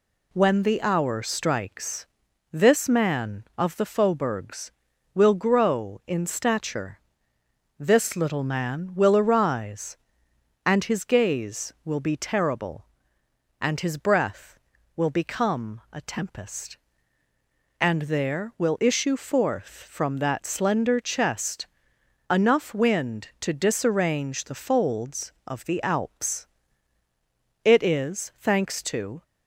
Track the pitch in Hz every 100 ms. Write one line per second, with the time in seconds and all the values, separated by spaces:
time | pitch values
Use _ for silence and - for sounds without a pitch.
0 | _ _ _ 185 196 196 202 220 208 185
1 | 139 110 - - 170 127 95 - - -
2 | - _ _ _ _ 156 214 294 - 240
3 | 208 139 110 101 - - 170 - - -
4 | 202 156 131 104 101 - - _ _ _
5 | _ 185 208 196 220 247 208 127 104 107
6 | - 175 175 - 240 220 - 110 95 101
7 | _ _ _ _ _ _ _ _ 147 226
8 | - 180 156 147 135 131 123 143 185 180
9 | 196 208 208 233 190 123 104 104 - -
10 | _ _ _ _ _ _ 175 196 - 220
11 | - 247 220 135 107 101 - _ 156 147
12 | 151 151 - 208 165 120 98 80 _ _
13 | _ _ _ _ _ _ 147 156 180 151
14 | - 196 113 - - _ _ _ _ -
15 | 160 170 160 - 226 143 110 110 _ 147
16 | - - 202 - 101 - - - _ _
17 | _ _ _ _ _ _ _ _ 175 165
18 | 147 151 135 151 214 - 165 151 240 -
19 | 277 269 - 277 180 101 - - - -
20 | 147 135 143 139 - - 190 220 226 247
21 | - - 196 113 - - - _ _ _
22 | _ _ _ 185 214 294 - 202 233 196
23 | 123 110 - _ - 147 196 - 247 202
24 | 175 151 139 131 - 143 - 262 165 110
25 | 123 - - _ - 127 - 180 - 156
26 | 98 _ - - - _ _ _ _ _
27 | _ _ _ _ _ _ 214 233 185 151
28 | 135 196 - _ - 196 190 - - 123
29 | 98 143 _ _